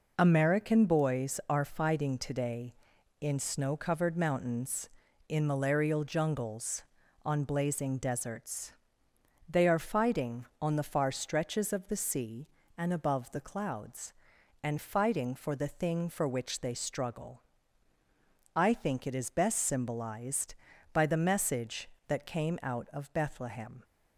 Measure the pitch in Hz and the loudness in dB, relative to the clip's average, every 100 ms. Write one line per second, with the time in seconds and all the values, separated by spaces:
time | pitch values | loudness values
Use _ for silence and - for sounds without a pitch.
0 | _ - 175 165 156 196 - 226 202 160 | _ 6 8 8 6 4 4 4 6 6
1 | 135 127 135 - - 147 143 - 156 156 | 4 2 -2 -4 0 0 0 0 0 2
2 | 143 127 - 127 120 117 120 - _ _ | 0 -2 -4 -2 -2 -4 -8 -14 _ _
3 | _ _ 147 139 - - 139 151 - 160 | _ _ -2 -2 -2 -2 -2 -2 -2 0
4 | 175 170 160 131 123 120 131 - - - | 0 2 0 0 -2 -4 -4 -6 -8 -18
5 | _ _ - 156 151 139 135 147 151 151 | _ _ -4 0 2 2 2 2 2 0
6 | 147 165 156 139 113 110 - - - _ | 0 0 0 0 -4 -8 -8 -8 -12 _
7 | _ _ - 147 139 143 143 139 135 131 | _ _ -2 -2 0 0 0 0 -2 -2
8 | 131 120 123 113 - - - - _ _ | -2 -2 -4 -8 -10 -10 -12 -16 _ _
9 | _ _ _ _ - 175 175 165 - 214 | _ _ _ _ 0 4 6 4 2 2
10 | 233 220 123 120 120 _ 156 151 147 151 | 2 2 -2 -4 -10 _ 0 0 0 2
11 | 135 - - 156 165 220 202 202 190 208 | 2 0 -2 -2 0 -2 -2 -4 -4 -4
12 | - 139 113 113 156 _ _ - 175 175 | -2 -2 -4 -8 -14 _ _ -4 -2 0
13 | 147 135 120 147 - 202 208 113 113 - | 0 0 -2 -10 -8 -6 -6 -6 -10 -14
14 | - - - _ _ _ 151 147 - 202 | -16 -18 -20 _ _ _ -4 -4 -2 2
15 | 214 185 123 127 - 139 143 - 175 170 | 2 0 -2 -4 -4 -2 -4 -2 -2 -2
16 | 170 - 151 127 - - 127 123 - - | -4 -2 -2 -2 -4 -6 -6 -6 -6 -4
17 | 123 120 120 127 _ _ _ _ _ _ | -4 -6 -16 -18 _ _ _ _ _ _
18 | _ _ _ _ _ 160 190 233 160 131 | _ _ _ _ _ 2 4 4 0 -2
19 | 151 131 120 - 202 - - 135 120 117 | -2 -4 -2 0 2 2 0 0 -2 -4
20 | 113 110 120 139 - - - - - 160 | -6 -8 -6 -6 -6 -12 -20 -20 -2 2
21 | 156 160 175 196 - 127 113 - - - | 2 4 2 2 0 -2 -4 -10 -14 -20
22 | - 143 - 165 156 175 131 120 - 147 | -4 -4 -2 -4 -2 -2 -4 -4 -6 -12
23 | 143 165 151 - 123 110 110 123 - _ | -6 -2 -2 -4 -10 -10 -12 -14 -20 _
24 | _ | _